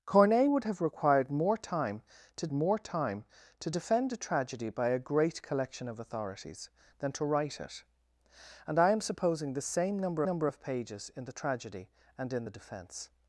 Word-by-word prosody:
Corneille 220 +7 +8
would 280 -2 +3
have 215 -4 -3
required 145 -4 +4
more 165 +9 +3
time 150 - -3 0.3
to 170 - -4
more 160 +10 +3
time 145 - -3 0.3
to 165 - -5
defend 225 +9 +1
a - - -3
tragedy 130 - -2
by 120 +3 0
a 125 +1 +2
great 155 +5 +1
collection 130 -3 -4
of 115 -1 -9
authorities, 110 -4 -8 0.3
than 140 -1 -3
to 150 - -3
write 150 -1 0
it; - - -11 0.8
and 155 +2 -1
I 175 +3 +8
am 215 +1 +3
supposing 165 -10 -1
the 140 - -3
same 185 +7 0
number 175 -5 -1
number 165 -2 +1
of 145 - -2
pages 115 -6 -6
in 130 - -9
the 130 - -11
tragedy 115 -9 -5 0.3
and 130 -1 -6
in 120 -2 -3
the 110 - -9
defence. - - -12
145 Hz, 180 wpm, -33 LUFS, 125-175 Hz, 0.8 s, Corneille